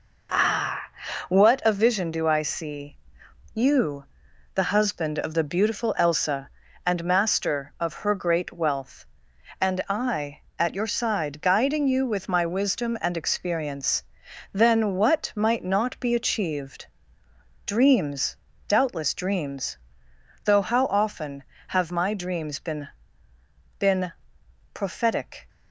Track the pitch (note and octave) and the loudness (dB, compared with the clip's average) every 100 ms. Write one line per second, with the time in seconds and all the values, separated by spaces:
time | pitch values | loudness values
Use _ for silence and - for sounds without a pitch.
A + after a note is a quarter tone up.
0 | _ _ _ - - F#3 D3 - - - | _ _ _ 0 0 0 -4 -8 -12 -14
1 | - - - F#3+ G#3 C4 - G3 A#3 G#3+ | -12 -10 0 6 6 6 2 4 2 2
2 | E3+ D#3+ D#3+ D#3 D3+ - D#3 D3 C#3+ - | -2 0 2 2 0 -6 -8 -8 -10 -16
3 | - - - - - G#3+ C4 D4 E3 C#3 | -20 -20 -20 -20 -10 0 2 4 2 -4
4 | - - - - - - F3 G#3 G#3 - | -12 -20 -20 -20 -6 -4 2 2 2 0
5 | D#3 D3+ D#3+ D#3 D3 F3 G#3+ G#3+ A#3 G#3 | -2 -2 -2 -2 0 0 0 0 -2 2
6 | E3+ E3 - C#3 C#3 - - - - F3+ | 2 2 -2 -4 -6 -20 -20 -6 -2 -2
7 | E3+ F#3 G#3+ - E3+ D3 C#3 - E3+ - | 2 2 2 0 -2 -2 -4 -6 -6 -2
8 | G#3 G3 F3 E3+ F3+ E3+ D#3 C#3 C3+ - | -2 0 2 0 -2 -2 -2 -2 -6 -18
9 | - - _ - - - F#3+ F#3 - G#3 | -20 -20 _ -20 -20 -4 -2 -2 -2 -2
10 | B3+ E3+ D3 C#3+ - - E3+ F#3+ G#3+ - | -2 -2 -6 -10 -20 -2 -2 -2 -4 -2
11 | A#3 G#3 D3+ D3 F#3 G3 C4+ D4+ C#4 C4 | -2 -2 -2 -2 2 2 2 0 2 2
12 | C4 G3+ - F3+ E3+ F#3 G3+ - A#3 A#3 | 0 -2 0 0 0 -2 -2 -2 -4 -2
13 | F3 E3+ - - F3+ E3 D3+ C#3 - - | -2 -2 -4 -4 -2 -2 -4 -4 -4 -6
14 | - - - - - F#3+ A#3 A3+ G#3+ F#3 | -8 -20 -20 -20 -10 2 4 4 2 2
15 | A3+ D#4 - G#3 A3 A#3 F3+ F#3+ B3 - | 2 2 -2 -2 0 0 0 0 0 -4
16 | A#3+ A#3+ - - F3 D3 C#3 - - _ | -2 0 -2 -2 -2 -2 -6 -14 -20 _
17 | _ _ _ - - - - G#3 C#4 A#3+ | _ _ _ -20 -20 -14 -4 4 6 6
18 | D3 C#3+ - - _ - - G#3 C4 E3 | 2 -4 -6 -8 _ -20 0 2 2 -2
19 | D3+ - F#3+ G3 C#3+ C#3 - - - - | -4 -4 -2 0 -2 -6 -8 -12 -20 -20
20 | - - - - - G3+ G3 B3 C4+ G3+ | -20 -20 -20 -4 2 2 4 0 2 2
21 | G#3 - D3+ C#3 - - - F#3 D#3+ F3 | 0 -4 -8 -8 -14 -20 -2 -2 0 0
22 | F#3 G#3 F3+ F3 D#3 D3 - D3+ C#3+ - | 0 -2 -4 -4 -4 -6 -6 -6 -8 -16
23 | - _ - - _ _ _ _ G3 F#3+ | -20 _ -20 -20 _ _ _ _ 0 2
24 | F3+ - - _ - _ _ - F2+ - | -2 -8 -20 _ -20 _ _ -8 -8 0
25 | - F3 - - - _ _ | 0 0 -8 -18 -20 _ _